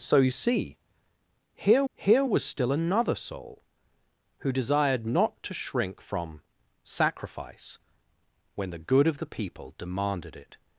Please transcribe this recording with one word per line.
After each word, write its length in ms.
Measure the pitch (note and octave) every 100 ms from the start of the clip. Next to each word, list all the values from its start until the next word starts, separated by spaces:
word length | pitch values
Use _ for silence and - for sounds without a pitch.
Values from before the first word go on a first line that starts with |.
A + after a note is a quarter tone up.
So, 140 | - D3
you 140 | C3
see, 480 | - - B3 D2+ - _ _ _ _ _ _ _
here 300 | - F#3+ B3+ C#4
here 300 | _ F#3+ B3
was 220 | C4+ F3 -
still 260 | - B2
another 420 | C#3+ E3 G3+ G#3+
soul 480 | A#2+ - C#2 A1+ - _ _ _ _ _ _ _ _
who 160 | C#3
desired 520 | B2+ A#2 D3 C#3+ B2+ A2+
not 280 | C#3+ A3 _
to 100 | -
shrink 460 | F#3 - B2+ F#2+ -
from" 400 | - F#2+ E2+ D#2 _ _ _ _
sacrifice" 960 | - - D#3+ - - - C3 - - - _ _ _ _ _ _ _ -
when 140 | F#2+
the 160 | E2+ D#2+
good 200 | C3 D#3
of 120 | D3
the 80 | -
people 480 | - G2 - C2+ -
demanded 600 | F2+ F#2 G2+ F#2+ D#2+ D2
it 180 | C#2 - _